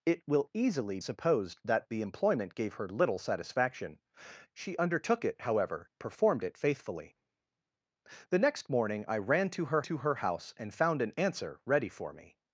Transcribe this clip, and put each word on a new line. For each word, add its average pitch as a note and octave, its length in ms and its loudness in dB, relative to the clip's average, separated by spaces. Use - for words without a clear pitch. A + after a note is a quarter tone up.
It E3+ 220 2
will C#3+ 260 2
easily C#3 460 0
supposed A2 640 0
that A#2 240 2
the A2 140 -2
employment G#2 520 0
gave G#2+ 200 -2
her G2+ 140 -6
little A2 300 0
satisfaction, G2 840 -2
she - 240 -8
undertook G#3+ 460 0
it, - 160 -2
however, F#2 580 0
performed C3 460 2
it F2+ 120 -4
faithfully. F#2 600 -4
The F3+ 80 4
next C#4+ 320 2
morning G#2+ 380 2
I A2 100 0
ran D3 320 2
to E3+ 160 -2
her C#3+ 160 2
to D#3+ 160 -4
her C#3 160 2
house F2+ 420 -2
and G#2+ 160 -8
found D#3+ 300 2
an G#2+ 160 0
answer D3+ 460 -2
ready B2+ 240 2
for D#2+ 240 -8
me. D#2+ 240 -20